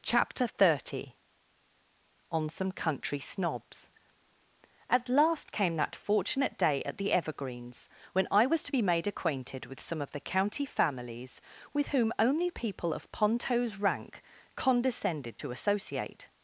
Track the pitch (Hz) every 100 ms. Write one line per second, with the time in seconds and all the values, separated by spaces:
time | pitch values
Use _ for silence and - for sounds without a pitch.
0 | - 233 - - 247 - 185 147 - 131
1 | 127 - _ _ _ _ _ _ _ _
2 | _ _ _ 165 156 - 190 - 165 139
3 | - 143 - - 175 123 _ - - _
4 | _ _ _ _ _ _ - _ - 247
5 | 233 254 320 320 - - 185 165 - -
6 | - 208 - 269 277 - 170 139 - -
7 | 196 170 160 - 135 123 120 - - -
8 | - 190 - 202 254 311 - 262 196 170
9 | 202 - 180 135 127 131 123 131 - 160
10 | 143 147 - 190 202 - 277 - 165 131
11 | 123 117 127 - - - - 285 285 277
12 | 220 - 233 302 359 - 226 - 170 143
13 | - - 214 233 - 247 247 202 196 123
14 | - - - - - - 269 247 247 -
15 | 190 156 120 - 139 123 - 202 - 135
16 | 107 - - _